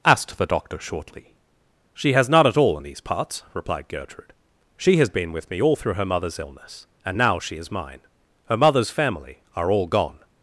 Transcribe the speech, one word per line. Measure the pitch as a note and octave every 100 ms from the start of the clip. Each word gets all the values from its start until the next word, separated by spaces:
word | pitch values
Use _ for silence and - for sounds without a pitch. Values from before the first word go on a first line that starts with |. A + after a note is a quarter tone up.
asked | E3+ C3 - -
the |
doctor | F2 E2+ - F2
shortly. | - D#2 - - _ _ _ _ _ _ _
"She | - D3
has | C3+ B2+
none | D#3+ C#3
at | D3
all | B2+
in | D2+
these | C#2+ C#2
parts," | - F2 D3+ - -
replied | - - D2+ -
Gertrude. | D2 C2+ - - _ _ _ _ _
"She | F3+ F3
has | A#2+
been | F#2+ E2+
with | D#2+ -
me | F2+
all | D3
through | C#3+ A#2
her | F#2+
mother's | G2 F2+ F2 -
illness, | C#2+ C2+ - - - _
and | - F#2
now | A#2+ F2
she | - D#2
is | E2+
mine. | G#2 C#2 C2 _ _ _ _ _
Her | A2+
mother's | D3+ C3+ A2
family | - C#3+ E2+ C2 - _ -
are | F2
all | G2+ E2+
gone. | G#2 D2+ - _ _